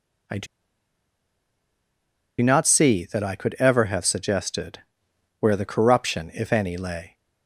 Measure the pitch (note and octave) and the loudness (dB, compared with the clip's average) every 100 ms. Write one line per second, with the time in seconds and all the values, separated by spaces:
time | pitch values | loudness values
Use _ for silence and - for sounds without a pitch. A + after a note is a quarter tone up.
0 | _ _ _ G#2 - _ _ _ _ _ | _ _ _ -10 -10 _ _ _ _ _
1 | _ _ _ _ _ _ _ _ _ _ | _ _ _ _ _ _ _ _ _ _
2 | _ _ _ - A#2+ C#3+ - - D3+ G2 | _ _ _ -2 2 2 2 4 4 2
3 | F2+ A2 G2+ F#2 A2+ - C3 B2 G#2+ F#2+ | -2 -4 -4 -4 -6 2 4 4 2 0
4 | - F#2+ G2+ G2 - - E2+ - _ _ | -2 -4 -2 -2 -2 -8 -10 -14 _ _
5 | _ _ _ _ A2 G2+ G2+ - A2+ B2 | _ _ _ _ 0 0 -2 0 4 4
6 | - E2+ D#2+ - A2 A2+ F#2+ F2 F#2 E2+ | 0 -8 -8 -8 -2 -2 -2 -6 -8 -10
7 | F2+ _ _ _ | -12 _ _ _